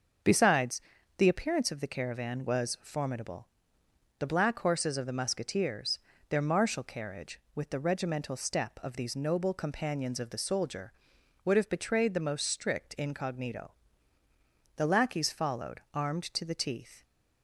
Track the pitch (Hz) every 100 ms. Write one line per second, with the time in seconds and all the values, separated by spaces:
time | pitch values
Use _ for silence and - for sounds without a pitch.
0 | _ _ - 185 214 147 127 - - _
1 | _ - 185 - 302 339 - 147 143 -
2 | 123 120 120 127 127 123 120 - - 151
3 | 139 120 110 90 - _ _ _ _ _
4 | _ _ 139 165 214 233 180 170 160 139
5 | 127 127 127 - 113 196 170 107 123 -
6 | _ _ _ 147 147 170 220 - 123 123
7 | 107 95 76 - _ - 143 139 160 185
8 | 175 151 - 131 - - 113 - 135 120
9 | 120 135 151 175 190 185 151 - 151 147
10 | 127 123 117 110 - 196 160 95 95 _
11 | _ _ _ _ 180 202 202 170 - 220
12 | 226 180 151 147 - - 214 120 _ -
13 | 143 139 135 127 123 110 - _ _ _
14 | _ _ _ _ _ _ _ - 151 196
15 | 247 170 151 - 156 120 67 - _ 147
16 | 147 160 - - 165 165 - 113 120 -
17 | _ _ _ _